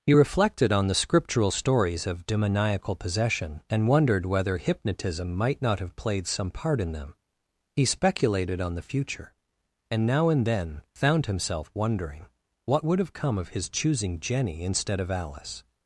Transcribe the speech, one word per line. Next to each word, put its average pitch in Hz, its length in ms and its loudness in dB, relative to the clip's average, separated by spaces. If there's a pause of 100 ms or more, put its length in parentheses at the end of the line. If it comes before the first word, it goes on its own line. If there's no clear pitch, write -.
He 147 100 6
reflected 147 580 4
on 98 160 4
the 95 80 2
Scriptural 120 560 2
stories 95 560 0
of 87 180 -6
demoniacal 104 680 0
possession, 90 760 -4
and 110 200 2
wondered 123 360 4
whether 95 320 0
hypnotism 90 800 -4
might 120 260 -2
not 110 200 0
have 90 160 -10
played 98 280 -4
some 92 260 -4
part 156 280 -2
in 85 140 -2
them; 73 220 -10 (600)
he 139 100 4
speculated 98 760 0
on 87 140 -2
the 85 140 -8
future, - 460 -6 (560)
and 113 160 2
now 151 220 2
and 143 160 2
then 87 380 -2 (100)
found 151 320 2
himself 90 480 -4
wondering 92 540 -2 (380)
what 147 200 0
would 170 160 2
have 185 160 -4
come 120 240 0
of 87 100 -6
his - 220 -6
choosing 104 480 -2
Jenny 98 440 -4
instead 95 380 -2
of 90 80 -4
Alice. 82 540 -8 (220)